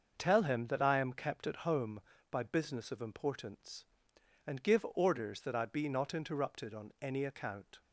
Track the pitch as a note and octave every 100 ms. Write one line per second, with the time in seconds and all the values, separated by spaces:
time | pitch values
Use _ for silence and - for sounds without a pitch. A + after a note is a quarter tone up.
0 | _ - E3+ G#3+ D#3+ A#2+ A#2+ C#3 C#3 C3+
1 | C3 B2+ D3+ - C3 - E3+ D3+ A2+ G#2
2 | - - _ C3 A2 E3 D3 B2 - A#2
3 | A#2 - D3 B2 G#2+ G2+ - - - _
4 | _ _ _ _ - C3+ - A3 - -
5 | F#3 C3+ G#2+ G#2 C#3 A#2 A2+ D3 D3+ C3
6 | C3+ D#3+ D#3 D3 C3+ - A#2 G#2+ G#2+ -
7 | C#3 C3+ C#3 - A#2+ G2+ - - _